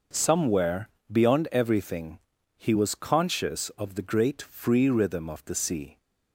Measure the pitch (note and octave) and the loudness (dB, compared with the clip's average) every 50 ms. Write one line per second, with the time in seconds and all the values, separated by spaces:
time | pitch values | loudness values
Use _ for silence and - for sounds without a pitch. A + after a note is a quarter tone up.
0 | _ _ - - - - D#3+ F3 D#3+ B2 G2+ F#2+ F2 E2+ F2 F#2+ G#2+ _ _ _ | _ _ -6 -2 2 2 2 2 4 2 2 2 2 0 -2 -4 -8 _ _ _
1 | _ _ G#2 A#2 A2+ A#2 C3 D3+ E3 - - B2 A#2+ A2+ A2+ G2+ - - F#2 E2+ | _ _ 2 4 4 6 4 2 0 0 0 0 2 2 0 0 0 -4 -8 -8
2 | D#2+ D#2+ F2 - _ _ _ _ _ _ _ _ - - A2 G#2 G#2 G2 - _ | -8 -12 -14 -18 _ _ _ _ _ _ _ _ -2 0 2 2 2 0 -2 _
3 | - - D3+ D#3 F3 F3+ - - - D2 D#2 - - - - - G#2 G2 F#2+ G2 | -2 0 2 2 2 0 -4 -4 -4 -6 -6 -6 -10 -10 -8 -10 -10 -8 -6 -10
4 | F#2 - - A2 A2+ C3+ - - - - - - - A#2+ A#2+ B2 C3 C3+ B2+ A2+ | -6 -2 0 2 2 2 0 -6 -16 -18 -18 -4 0 2 4 4 4 4 4 2
5 | G#2 F2+ F2 F2 D#2+ E2 D2+ - _ - F2 - - - F#2 D#2+ C#2 C2 - _ | 2 0 0 -6 -6 -8 -10 -12 _ -8 -6 -6 -4 -4 -4 -6 -8 -12 -16 _
6 | _ _ _ _ _ _ | _ _ _ _ _ _